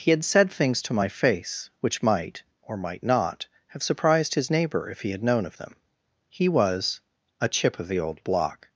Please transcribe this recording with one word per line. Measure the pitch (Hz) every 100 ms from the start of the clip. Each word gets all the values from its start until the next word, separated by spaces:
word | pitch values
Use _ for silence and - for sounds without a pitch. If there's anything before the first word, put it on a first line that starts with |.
He | -
had | 160
said | 160 202 190
things | - 139 120
to | - 110
my | 101
face | - 139 90 - - - _
which | - -
might, | 117 98 85 - _ _
or | - 104
might | 87 90
not, | 113 127 85 - - _ _
have | 143
surprised | - 151 160 160 156
his | - 131
neighbor | 160 165 85 92
if | 95
he | 107
had | 95
known | 120 120 90
of | -
them. | - - _ _ _ _ _
He | - 185
was | 160 98 92 - - _ _ _ _
"a | 117
chip | - 131 -
of | 87
the | 95
old | 80 78
block." | - 92 78 - _